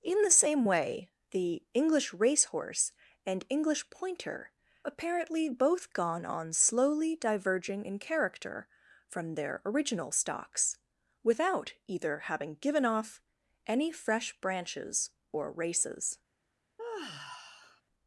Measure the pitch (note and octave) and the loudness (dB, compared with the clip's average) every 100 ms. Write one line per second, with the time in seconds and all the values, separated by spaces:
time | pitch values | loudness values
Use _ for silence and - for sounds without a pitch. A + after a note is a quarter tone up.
0 | E4 G4 G#4 - D4 D4+ A3 E3+ C#3+ - | 0 2 6 6 6 4 4 4 2 -4
1 | - _ _ F#3+ F3 E3+ _ A#3 D#4+ D#4 | -10 _ _ -2 -2 -4 _ 0 4 2
2 | - F3 B3+ D4 - D#3+ - - - _ | 2 2 2 4 2 -2 -4 -4 -4 _
3 | - _ - F#3+ - C#4+ D#4 D4 - - | -20 _ -6 -4 -2 0 2 0 -4 -10
4 | F#4+ F4+ - - - _ _ _ - - | -8 -6 -8 -10 -12 _ _ _ -12 -6
5 | E4 F4 E4 D#4+ D#4 B3 C4+ F4+ - - | -2 -2 -2 0 -2 4 4 4 -2 -2
6 | E3+ E3+ - D#3+ D#3+ D#3+ - A#3+ C4+ D4+ | -2 -2 -4 -6 -2 2 4 6 4 2
7 | D#4+ D#4+ A3+ G#3 F#3+ F#3 F3+ G3+ F#3+ G3+ | 0 0 0 0 2 0 -2 -6 -6 -8
8 | - D#4+ G3 - - - - _ _ - | -2 0 0 -4 -10 -10 -14 _ _ -20
9 | _ F3+ E3 D#3 D3 - F#3+ C4+ D4 G3 | _ -8 -6 -4 -4 -4 -2 0 0 -2
10 | D3+ - - D3 - - - - _ _ | 0 0 0 -4 -6 -2 -2 -2 _ _
11 | _ _ A3+ A3+ F4 A3+ - - - F3+ | _ _ 2 4 2 0 -4 -14 -8 -4
12 | E3 D3 - D#3 C#3+ D3+ C#4 D4 A#3 A3 | -2 -4 -4 -4 -4 -2 0 2 2 0
13 | A3 - _ _ _ _ - A#3 D#4+ D#4+ | -2 -14 _ _ _ _ -2 0 0 -2
14 | - A3 A#3 - F#3+ F#3 F3 - - - | -2 0 -2 -6 -4 -4 -6 -8 -4 -4
15 | - _ _ D3+ D3 E3 E3+ E3 - - | -4 _ _ -6 -6 -4 -2 -2 -2 -4
16 | - - _ _ _ _ _ - A#4 G#4+ | -8 -8 _ _ _ _ _ -12 -8 -8
17 | C4 C#3+ - - - - - _ _ _ | -10 -12 -14 -16 -18 -20 -20 _ _ _